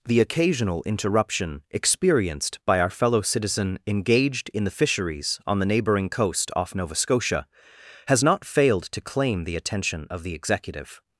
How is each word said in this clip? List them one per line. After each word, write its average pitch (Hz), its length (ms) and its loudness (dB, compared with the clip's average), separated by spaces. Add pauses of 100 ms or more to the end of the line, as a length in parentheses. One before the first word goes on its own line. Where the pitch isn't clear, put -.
The 117 140 4
occasional 117 640 2
interruption 98 840 0
experienced 104 960 0
by 95 140 4
our 90 100 4
fellow 120 320 2
citizen 98 640 -2
engaged 117 640 2
in 107 120 -2
the 98 80 0
fisheries 85 760 -2
on 98 140 0
the 95 60 2
neighboring 104 440 2
coast - 460 0
off 90 180 -2
Nova 85 220 -4
Scotia - 500 0 (640)
has 127 160 4
not 165 220 2
failed 127 400 2
to - 180 -10
claim 120 420 -2
the 85 120 -6
attention 85 540 -4
of 87 140 -8
the 87 100 -6
Executive. 76 680 -6 (180)